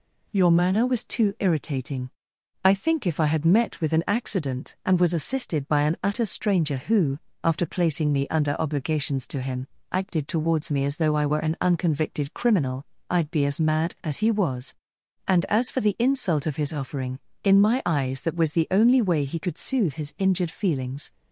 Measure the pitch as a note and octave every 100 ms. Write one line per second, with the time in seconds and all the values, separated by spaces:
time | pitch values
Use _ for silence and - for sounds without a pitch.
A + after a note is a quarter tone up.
0 | _ _ _ G3 F3+ E3+ F3+ G3 B3 B3+
1 | - - G#3 - F#3+ D#3 - C3+ - C3
2 | B2+ _ _ _ _ _ F#3+ G3 D#4+ E4
3 | F3+ D#3+ D3+ D#3 D#3+ G#3 A#3 - D#3 D#3+
4 | - A3 - F#3+ C#3+ B2+ - - - F3+
5 | F3 E3 - C4+ - D3+ C#3 D3 D3 F3
6 | G3 G3+ A3 - G#3+ F#3+ D3+ C3+ - A3
7 | D3 C#3 - _ E3 D#3+ E3 - E3+ -
8 | D3 C#3 C#3 D#3+ D3 - D#3 D3 - D#3
9 | - C3+ - C#3 C3 B2+ C#3 - _ F#3
10 | F#3+ D#3+ C#3+ D#3+ D#3 D#3+ - C#3+ C#3 C#3
11 | D#3 D3+ D3 D3+ D#3 D#3+ F3+ F3 F3 D3
12 | D#3 - D3 - A#3+ G3+ C3 C3 - -
13 | _ F3+ D3+ D#3 C#3+ C#3 D#3 D#3 E3 -
14 | D#3 C#3 A3 G#3+ D#3+ B2+ - - _ _
15 | _ _ - F3+ - A3 B3 - G#3 -
16 | B3 C#4 - D3+ D3+ C#3+ C#3+ D3+ C3 C#3
17 | B2+ C3 - - G3 G3 G#3 B3+ - D3+
18 | C3 C3+ E3+ E3+ D#3+ E3+ D#3+ G3 A#3 C4
19 | F#3+ D#3+ C#3 E3 F#3 - - C4 F3+ D3
20 | D3 - F#3+ F#3 F3 - G3 C#3 B2+ C#3
21 | - _ _